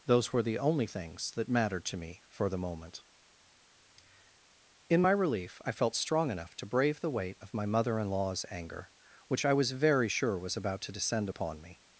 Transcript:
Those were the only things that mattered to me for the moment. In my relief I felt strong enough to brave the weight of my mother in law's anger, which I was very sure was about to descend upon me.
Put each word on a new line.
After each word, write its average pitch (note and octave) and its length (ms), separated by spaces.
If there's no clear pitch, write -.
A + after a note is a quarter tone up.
Those A#2+ 280
were A#2+ 100
the A2 140
only C#3+ 300
things F2 460
that A2+ 180
mattered G#2+ 360
to - 120
me E2+ 320
for G2+ 200
the F#2 80
moment. F2 460
In E3+ 140
my F#3 100
relief C#3+ 540
I C3 60
felt A#2 240
strong D#3+ 340
enough F2 280
to - 80
brave C3+ 360
the E3 80
weight G2+ 320
of - 120
my G#2 120
mother A2+ 340
in G#2 100
law's F#2+ 420
anger, E2+ 400
which - 180
I C#3 80
was C#3 180
very C3 360
sure G#2 300
was F#2 180
about F#2+ 260
to - 100
descend G#2 380
upon D#2+ 340
me. F2 200